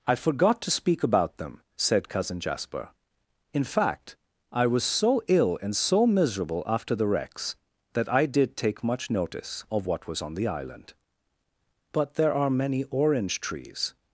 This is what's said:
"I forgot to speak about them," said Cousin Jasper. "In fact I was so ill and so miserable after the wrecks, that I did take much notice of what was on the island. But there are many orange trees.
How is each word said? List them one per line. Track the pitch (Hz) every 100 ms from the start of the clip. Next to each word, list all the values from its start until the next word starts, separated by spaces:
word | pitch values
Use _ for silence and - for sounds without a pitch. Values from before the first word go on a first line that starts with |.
| -
"I |
forgot | 123 165 131 190 -
to | 185
speak | - - 170
about | 131 104 85 -
them," | 78 60 _ -
said | - 107 -
Cousin | 95 92 90
Jasper. | 80 71 - 71 - _ _ _ _ _ _
"In | 147
fact | 135 - 160 - - - _ _ _
I | 120 123
was | 123
so | - - 220 262 -
ill | 180 104 85
and | 101
so | 104 - 190
miserable | 240 196 147 98 80 82
after | - 113 -
the | 107 107
wrecks, | 92 65 - - - _ _ _
that | - 110
I | 127
did | 151 127 131
take | - 110 107
much | 117 127 -
notice | 107 87 - - - -
of | 107 90
what | 85 -
was | 80
on | 78
the | 82 110
island. | 78 67 62 - _ _ _ _ _ _ _ _ _ _
But | 151 143
there | - 156
are | 143 139
many | 131 139 131
orange | 135 131 151 139 95 -
trees. | - 73 60 - - _ _